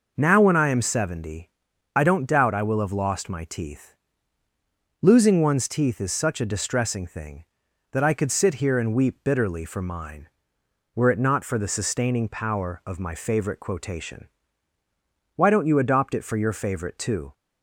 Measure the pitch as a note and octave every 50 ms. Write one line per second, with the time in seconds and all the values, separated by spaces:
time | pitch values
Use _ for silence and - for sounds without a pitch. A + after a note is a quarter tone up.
0 | _ _ _ - C#3 E3 F#3+ G#3 G#3+ G3 F3 D#3+ D3+ C#3+ C3 B2 A2 - - A#2+
1 | G#2 F2 F2+ E2 D#2+ D#2 D#2 E2 E2+ _ _ _ _ _ _ _ _ _ _ C3+
2 | D3 E3+ F#3+ F3+ C3+ - D3+ D3 C3 A2+ G2+ G2+ G#2+ G#2+ A2 G#2+ G#2+ F#2 G2+ G2
3 | G2 G2 F#2+ - - - F#2+ E2 D#2+ _ - - E2+ D2 C#2+ - - - _ _
4 | _ _ _ _ _ _ _ _ _ _ _ _ _ _ _ _ _ _ _ _
5 | - F3+ A#3 B3 G#3 G#3+ G3 E3+ D#3 D3+ C#3+ C3+ - - - - D3+ B2+ A2+ -
6 | G#2 F#2 - - - D#3+ D3+ - B2 G2 G#2 G2 - - - B2 A#2 - - G2+
7 | F2+ - _ F2 D#2 D2+ C#2+ D2 - _ _ _ _ _ _ _ _ _ - C3
8 | C#3 D#3 D3+ - D#3 C3 - - - G3 C#3+ - C#3+ C#3 C3 B2 A2+ A2 A2 B2+
9 | C3+ B2 - _ _ C3+ C#3 B2+ A2+ G2 E2+ E2 E2 - - G2+ F#2 F2+ F2 E2+
10 | D#2+ D2+ D2+ D2 D2 _ _ _ _ _ _ _ _ _ _ _ _ _ _ A#2
11 | B2 B2 A#2+ G2+ B2+ C3+ C#3 C3+ - - C3 A2+ G2+ F#2+ - - G2 - - -
12 | B2 B2 B2 A#2 A2+ G#2+ - - A2+ A2 A2 G2+ F#2 F2 F2 - _ G2 F#2 E2
13 | F#2+ E2+ E2 - - - A2+ A2 F#2+ G2+ F2+ _ - - G2 E2 - - F2+ D#2+
14 | - - - - - _ _ _ _ _ _ _ _ _ _ _ _ _ _ _
15 | _ _ _ _ _ _ _ - E3+ G3+ G#3+ G#3 C#3+ D#3+ D3+ C#3 C3 A#2 C3 C3+
16 | C3+ - - A2+ - - A#2 G#2+ G#2+ A2 G2+ - - G#2 F#2+ E2+ F2 F2 _ -
17 | - - A2+ E2+ C#2 C2+ - _ _ _ _ _